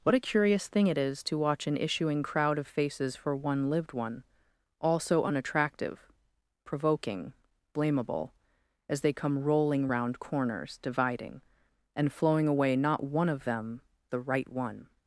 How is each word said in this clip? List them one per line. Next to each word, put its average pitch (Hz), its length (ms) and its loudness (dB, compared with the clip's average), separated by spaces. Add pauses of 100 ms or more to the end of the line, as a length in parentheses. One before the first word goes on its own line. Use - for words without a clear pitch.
What 214 120 6
a 262 40 4
curious 208 480 4
thing 208 200 4
it 160 100 2
is 139 260 0
to - 140 -2
watch 147 300 0
an 147 100 0
issuing 147 460 0
crowd 151 340 2
of 147 80 -4
faces 139 500 -2
for 143 200 -4
one 139 340 -2
lived 160 240 -2
one 117 300 -6 (580)
all 160 180 2
so 160 240 2
unattractive, - 840 -2 (580)
provoking, 143 680 -2 (400)
blamable, 147 580 -2 (580)
as 143 120 -2
they 151 120 2
come 143 300 -2
rolling 147 440 2
round 123 340 -2
corners, 120 640 -4
dividing, 127 600 -2 (540)
and 147 180 2
flowing 156 340 4
away 139 300 2
not 147 260 0
one 151 240 0
of 143 180 -2
them 117 380 -4 (280)
the 123 100 -2
right 131 280 -2
one! 117 400 -6 (180)